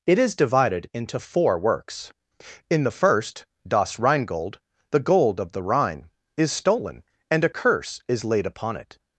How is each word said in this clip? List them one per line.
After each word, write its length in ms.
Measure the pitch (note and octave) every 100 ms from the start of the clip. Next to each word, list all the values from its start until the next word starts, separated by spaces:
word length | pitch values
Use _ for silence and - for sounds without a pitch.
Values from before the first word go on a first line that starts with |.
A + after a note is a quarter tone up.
| -
It 100 | F#3
is 160 | B3+
divided 560 | - C3+ B2+ B2 F2+ -
into 240 | A#2 A#2 B2
four 400 | - F3 D3+ F2
works. 520 | G#2 E2 - - - _ _ _ - - _
In 140 | D#3+
the 120 | C3 -
first, 480 | F#3+ G#2+ A2+ - - _ -
"Das 320 | G#2+ F#2 -
Rheingold," 600 | A#2+ D3+ A#2 E2+ F2 - _ _ _
the 100 | D3+
gold 400 | C#3 F#3 B2 F#2+
of 120 | F2+
the 100 | G2
Rhine, 480 | F#2 C3 A#2 D2+ D#2 _ _
is 160 | - D#3
stolen, 520 | - F#3 A3 G2 B1 _ _ _
and 140 | D#3+
a 60 | D#3+
curse 520 | - B3 A#2+ - - -
is 160 | A#2+
laid 220 | A2 A2 F2+
upon 320 | - A2 G2
it. 200 | - - _